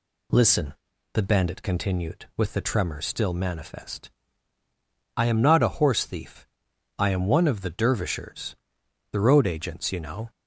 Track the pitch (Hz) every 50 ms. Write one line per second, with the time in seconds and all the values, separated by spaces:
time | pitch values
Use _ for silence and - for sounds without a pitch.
0 | _ _ _ _ _ _ - 120 120 107 - - 78 73 - _ _ _ _ _
1 | _ _ _ 110 101 95 107 95 90 82 82 - - - 90 87 - 101 92 90
2 | 85 80 - _ - - _ - 110 - - 98 - - - 110 95 85 76 73
3 | - - - - 110 92 87 87 95 90 85 80 76 - - - - - - -
4 | - - _ _ _ _ _ _ _ _ _ _ _ _ _ _ _ _ _ _
5 | _ _ _ - 117 120 113 110 117 143 160 156 127 98 - - 151 139 120 -
6 | - - - 82 71 - - - - _ _ _ _ _ _ _ _ _ _ -
7 | 101 101 95 90 92 98 120 165 180 156 120 101 95 92 82 - 110 123 131 101
8 | 110 - - - 85 - - - - - - _ _ _ _ _ _ _ _ _
9 | _ _ - 101 101 120 143 147 117 95 82 78 - 87 76 - - - 95 87
10 | 78 73 76 90 117 113 _ _ _